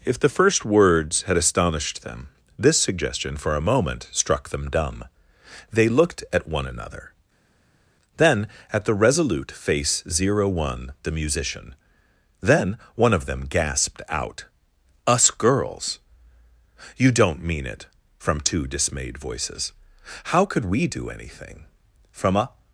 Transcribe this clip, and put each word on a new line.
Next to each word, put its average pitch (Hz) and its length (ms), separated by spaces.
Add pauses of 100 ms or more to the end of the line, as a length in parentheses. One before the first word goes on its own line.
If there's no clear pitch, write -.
If 127 160
the 147 100
first - 360
words 90 580
had 92 140
astonished 85 640
them, 60 280 (280)
this 143 220
suggestion 71 580
for 76 180
a 76 120
moment 87 440
struck - 380
them 71 200
dumb. 65 340 (680)
They 110 180
looked 151 340 (100)
at 90 140
one 73 180
another, 60 480 (1040)
then 131 300 (260)
at 107 100
the 113 100
resolute 110 580
face - 580
zero 98 400
one 65 440 (100)
the 80 80
musician. 76 640 (640)
Then 110 380 (160)
one 113 180
of 69 140
them 67 200
gasped 76 640
out: - 380 (600)
"Us 120 220
girls?" 90 720 (1000)
"You 127 140
don't 95 340
mean 76 220
it!" - 180 (320)
from 76 240
two 71 260
dismayed 65 520
voices. - 540 (600)
"How 190 140
could 131 180
we 117 220
do 58 240
anything?" - 560 (440)
from 95 260
a 120 180 (200)